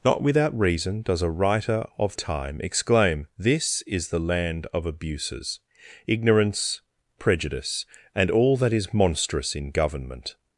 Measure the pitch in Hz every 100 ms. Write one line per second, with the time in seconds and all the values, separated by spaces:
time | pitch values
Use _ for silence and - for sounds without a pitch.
0 | 131 - 143 147 151 117 95 82 92 107
1 | 107 87 85 82 98 107 110 110 - -
2 | 104 - - 76 69 73 90 - - 117
3 | 98 76 73 - 101 156 - - - 92
4 | 80 85 82 87 85 82 82 87 82 78
5 | 80 71 - 58 - - _ _ - -
6 | - 113 113 107 104 101 - - _ _
7 | _ _ - 85 76 67 - - - -
8 | _ 104 92 110 127 131 123 110 95 107
9 | 92 80 - 76 - - 69 76 76 71
10 | 64 64 - - _